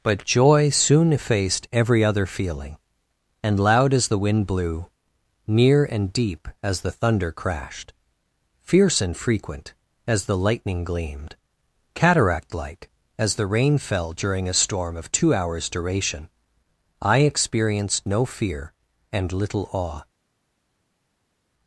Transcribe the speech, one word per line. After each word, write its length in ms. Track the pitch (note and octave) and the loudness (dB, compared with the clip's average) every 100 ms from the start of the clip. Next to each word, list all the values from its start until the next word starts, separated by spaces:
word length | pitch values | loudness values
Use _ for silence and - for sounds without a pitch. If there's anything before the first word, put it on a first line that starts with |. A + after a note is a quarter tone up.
But 220 | A2+ G2+ | 0 -2
joy 440 | - B2 C3+ D3+ D3 | 0 4 6 6 4
soon 440 | - - D3 E3 | 0 4 4 4
effaced 540 | D3 - G#2+ F#2+ - - | 2 0 -2 0 -4 -2
every 320 | A#2 A#2 A2+ | -2 2 4
other 220 | G#2+ G#2 | 2 0
feeling; 520 | F#2+ - F#2 D2 C#2+ D2+ _ _ _ _ _ _ | -2 -4 -6 -6 -10 -16 _ _ _ _ _ _
and 160 | G#2+ G2+ | 0 2
loud 340 | G2+ A2+ C#3 | 4 4 4
as 140 | C3 | 2
the 140 | - G#2 | 0 0
wind 280 | G2+ G#2+ G2 | 2 0 0
blew, 400 | F#2 F2 E2 F2 _ _ _ _ _ | -2 -2 -6 -10 _ _ _ _ _
near 380 | - A2 B2+ C#3+ | 0 4 6 4
and 300 | D3 A2 G2 | 2 -2 -2
deep 340 | B2 A2+ E2 - - | 0 -2 -2 -12 -8
as 180 | G2+ F#2 | -4 -2
the 100 | F2+ | -4
thunder 420 | - A#2 A2 F2 | -2 0 2 -2
crashed, 600 | - F#2 E2 - - - _ _ _ _ _ _ _ | -4 -6 -6 -8 -14 -18 _ _ _ _ _ _ _
fierce 380 | - F3+ G3 - | 2 4 4 2
and 160 | F#2 E2+ | -4 -4
frequent 560 | - G#2+ - C#2 - _ _ _ - | -2 -2 -4 -14 -16 _ _ _ -2
as 180 | G#2+ | -2
the 120 | - F#2+ | 0 0
lightning 480 | G2 A#2 G#2 F2 | 0 -2 -4 -4
gleamed, 500 | F2 F2 D#2 C#2+ D2 - _ _ _ _ _ | -4 -4 -6 -10 -14 -18 _ _ _ _ _
cataract 600 | - E3 E3+ G2 D#2 _ | 0 2 4 2 0 _
like 340 | E2+ C#2+ D2+ - _ _ - | -10 -8 -14 -20 _ _ -4
as 180 | G#2+ | -4
the 120 | - G2 | -2 0
rain 300 | A2 C#3 D3 | 2 2 2
fell 360 | - G2 E2 | 0 -4 -4
during 340 | E2 G2+ F#2+ F#2 | -4 -4 -2 -2
a 60 | |
storm 420 | F2+ - G2 F2 | -2 -2 -4 -6
of 160 | E2 - | -8 -6
two 220 | - E3 | 0 2
hours' 360 | A2 E2+ E2 - | 2 -2 -4 -6
duration, 600 | F2+ F2 G2 - D2+ D#2+ _ _ _ _ _ _ _ | -6 -4 -2 -4 -8 -16 _ _ _ _ _ _ _
I 180 | G2 A#2+ | 2 4
experienced 880 | D3 - - A2+ A2 G#2 G2+ - G2 | 4 2 -2 0 0 0 -2 -4 -2
no 180 | G2+ | -2
fear 460 | C3 - G#2 D2 D#2 _ _ _ _ | -2 -2 -4 -4 -12 _ _ _ _
and 220 | G#2 F#2 | -4 -2
little 360 | F#2 G2+ G#2+ - | -2 -2 -4 -4
awe. 300 | G2 F2 D2+ - _ _ _ _ _ _ _ _ _ _ _ _ _ _ _ | -6 -6 -8 -16 _ _ _ _ _ _ _ _ _ _ _ _ _ _ _